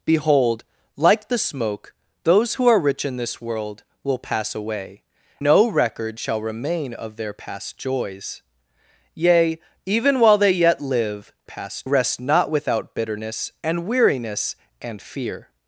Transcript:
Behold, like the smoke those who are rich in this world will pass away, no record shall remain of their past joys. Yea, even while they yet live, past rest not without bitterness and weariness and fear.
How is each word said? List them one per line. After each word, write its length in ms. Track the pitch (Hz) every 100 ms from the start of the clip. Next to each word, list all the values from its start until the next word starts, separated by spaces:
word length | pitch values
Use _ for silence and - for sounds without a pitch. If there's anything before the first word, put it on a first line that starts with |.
Behold, 580 | - 160 151 143 123 113 _ _ _
like 340 | - 160 220 -
the 80 | 240
smoke 560 | - 139 113 104 - _ _ _
those 320 | 160 190 233
who 120 | - 247
are 120 | 220
rich 240 | 143 135
in 140 | 139 127
this 240 | 120 -
world 420 | 117 110 107 104 _ _
will 160 | 139 131
pass 340 | - 113 107
away, 480 | 110 107 107 95 98 _ _ _ _
no 260 | 143 165 226
record 500 | 160 120 - 110 110
shall 220 | - 110
remain 520 | 110 110 139 175 135
of 220 | 117 110
their 180 | 110 107
past 440 | 104 - 101 - -
joys. 640 | 131 131 107 98 - - _ _ _ _ _ _ _
Yea, 440 | - 170 170 165 160 _ _
even 340 | - 214 254 262
while 180 | 226 208
they 140 | 202
yet 300 | 185 170 165
live, 500 | 139 127 107 104 104 _
past 440 | - - 98 -
rest 360 | 131 139 120 -
not 300 | 127 160 165
without 460 | 151 139 113 -
bitterness 560 | - 110 107 110 - - _
and 220 | 151 170
weariness 720 | 175 254 220 135 113 104 - - _ _
and 200 | 120 107
fear. 480 | - 143 117 92 - _